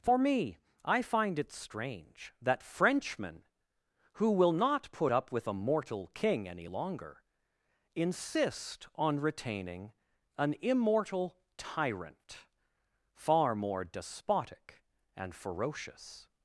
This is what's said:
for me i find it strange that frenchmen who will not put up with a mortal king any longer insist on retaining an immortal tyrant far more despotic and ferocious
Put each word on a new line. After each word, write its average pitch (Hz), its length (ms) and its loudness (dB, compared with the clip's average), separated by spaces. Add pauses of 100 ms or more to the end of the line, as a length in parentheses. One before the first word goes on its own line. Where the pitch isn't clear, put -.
for 247 160 6
me 254 400 2 (260)
i 202 180 2
find 214 360 0
it 147 140 -4
strange - 880 -10
that 127 220 2
frenchmen 170 840 0 (680)
who 220 180 4
will 185 200 8
not 247 400 2
put 139 200 2
up 123 220 2
with 117 160 -2
a 104 60 -2
mortal 107 600 -2
king 131 340 0
any 87 200 -10
longer 95 580 -8 (680)
insist - 1000 -2
on 147 240 2
retaining 101 760 -4 (420)
an 147 240 0
immortal 214 760 0 (180)
tyrant - 920 -6 (680)
far 156 420 2
more 101 280 -2
despotic - 1000 -4 (320)
and 92 180 -8
ferocious - 920 -8 (160)